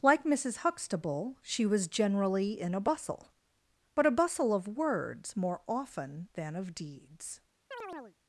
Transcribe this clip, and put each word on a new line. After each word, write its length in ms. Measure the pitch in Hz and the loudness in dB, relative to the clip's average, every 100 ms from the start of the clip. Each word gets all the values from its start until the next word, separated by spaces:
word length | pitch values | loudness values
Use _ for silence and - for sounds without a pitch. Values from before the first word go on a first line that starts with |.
Like 220 | 269 311 | 8 6
Missus 320 | 311 285 262 - | 4 0 0 0
Huxtable, 800 | 349 339 - 175 165 143 226 262 | -2 -2 -4 -4 -2 -2 -4 -8
she 200 | - - | -6 0
was 240 | 214 208 175 | 2 2 0
generally 640 | - 202 202 196 190 202 214 | 0 2 4 2 2 0 -2
in 160 | 175 | -2
a 60 | 185 | 0
bustle, 480 | 202 311 - - - _ _ _ _ _ _ | 0 0 -4 -8 -10 _ _ _ _ _ _
but 100 | - | 2
a 60 | 294 | 4
bustle 420 | 240 339 - 254 | 4 2 2 2
of 120 | 208 | 2
words 720 | 190 226 320 196 120 - - | -2 -2 0 0 -2 -8 -8
more 260 | 208 180 175 - | -2 -2 -4 -4
often 640 | 240 269 - 139 147 175 | -6 -4 -8 -8 -10 -10
than 200 | - 156 | -8 -8
of 180 | 165 185 | -6 -8
deeds. 680 | 165 151 139 135 156 - - _ _ _ 508 415 330 226 _ | -10 -12 -14 -20 -16 -14 -14 _ _ _ -12 -10 -12 -14 _